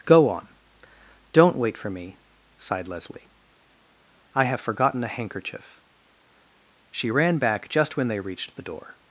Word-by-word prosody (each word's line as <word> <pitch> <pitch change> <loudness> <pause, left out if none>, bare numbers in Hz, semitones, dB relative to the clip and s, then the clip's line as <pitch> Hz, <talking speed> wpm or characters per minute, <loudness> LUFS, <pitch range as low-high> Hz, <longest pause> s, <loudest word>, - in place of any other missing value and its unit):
"Go 165 -4 +9
on; - - -7 0.8
don't 170 +2 +8
wait 115 -4 -1
for 105 - -8
me," 90 0 -11 0.4
sighed 90 -1 -5
Leslie. 90 -2 -11 1.0
"I 135 0 +4
have 130 0 -2
forgotten 125 +2 0
a - - -3
handkerchief." 115 -2 -9 1.1
She 115 - -3
ran 165 +6 +3
back 110 -7 0
just 155 0 +1
when 130 -3 +1
they 110 -3 -3
reached 95 -2 -8
the - - -13
door. - - -13
120 Hz, 145 wpm, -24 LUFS, 100-145 Hz, 1.1 s, Go